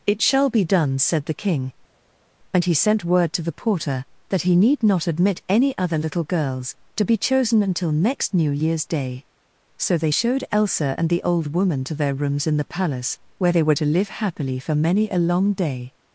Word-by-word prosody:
"It 205 Hz, 0 st, +1 dB
shall 270 Hz, +3 st, +4 dB
be 225 Hz, -6 st, +1 dB
done!" 160 Hz, -7 st, +1 dB
said 150 Hz, +2 st, +4 dB
the 155 Hz, -, -1 dB
king. 150 Hz, -6 st, -3 dB, 0.8 s
And 180 Hz, -, +3 dB
he 175 Hz, -1 st, +1 dB
sent 210 Hz, +6 st, +3 dB
word 175 Hz, -2 st, +1 dB
to 170 Hz, -, -1 dB
the 165 Hz, +1 st, -3 dB
porter 155 Hz, -, -3 dB, 0.2 s
that 190 Hz, -4 st, -1 dB
he 180 Hz, 0 st, +3 dB
need 230 Hz, +9 st, +4 dB
not 195 Hz, -6 st, +2 dB
admit 175 Hz, +3 st, 0 dB
any 255 Hz, +7 st, +2 dB
other 175 Hz, -3 st, -1 dB
little 160 Hz, +2 st, -2 dB
girls 135 Hz, -7 st, -3 dB, 0.2 s
to 215 Hz, -, +1 dB
be 225 Hz, +2 st, +2 dB
chosen 240 Hz, -2 st, +2 dB
until 180 Hz, -4 st, -1 dB
next 205 Hz, -, 0 dB
New 160 Hz, -5 st, +2 dB
Year's 155 Hz, +2 st, -1 dB
Day. 135 Hz, -5 st, -5 dB, 0.5 s
So 175 Hz, -, +1 dB
they 160 Hz, -1 st, -1 dB
showed 240 Hz, -, +1 dB
Elsa 200 Hz, -10 st, +1 dB
and 165 Hz, -1 st, 0 dB
the 175 Hz, 0 st, 0 dB
old 165 Hz, -3 st, -1 dB
woman 175 Hz, -8 st, 0 dB
to 155 Hz, -, -5 dB
their 145 Hz, -2 st, -1 dB
rooms 145 Hz, +1 st, -2 dB
in 155 Hz, -2 st, 0 dB
the 150 Hz, -, -1 dB
palace, 145 Hz, -9 st, -3 dB, 0.2 s
where 175 Hz, -2 st, +2 dB
they 170 Hz, -2 st, +3 dB
were 155 Hz, -1 st, +3 dB
to 150 Hz, -, -1 dB
live 175 Hz, +7 st, +1 dB
happily 150 Hz, -, -4 dB
for 155 Hz, +4 st, -3 dB
many 180 Hz, +8 st, +1 dB
a 185 Hz, -, -1 dB
long 175 Hz, +4 st, +2 dB
day. 135 Hz, -9 st, -4 dB
170 Hz, 210 wpm, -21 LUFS, 150-195 Hz, 0.8 s, shall